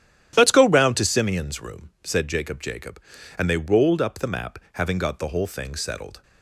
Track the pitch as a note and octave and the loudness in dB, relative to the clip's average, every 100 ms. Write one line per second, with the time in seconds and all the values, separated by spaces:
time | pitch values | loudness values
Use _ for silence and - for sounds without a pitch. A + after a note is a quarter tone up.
0 | _ _ _ - A#3+ C4+ B3+ D3 C3+ A#2+ | _ _ _ 4 6 8 8 6 4 2
1 | G#2+ B2 G#2+ F#2 D2 C#2+ A#1+ G1+ D#2 _ | 0 0 0 -2 -6 -10 -12 -18 -20 _
2 | - F2 D2+ D#2 C#2+ C2+ - A#1 - - | -4 -4 -2 -6 -6 -10 -10 -12 -14 -18
3 | _ - - - F2 E2+ D#2 G#2+ D3+ E3+ | _ -20 -16 -4 -2 -2 2 4 4 2
4 | A2+ - B2 C#2 A#1+ - _ - F2 F#2 | -2 -4 -6 -6 -10 -14 _ -6 -4 -2
5 | D#2 - D#2 F2 G2 - C2+ C#2 - G#1+ | -4 -6 -6 -4 -4 -8 -10 -8 -10 -10
6 | G1+ - _ _ | -14 -18 _ _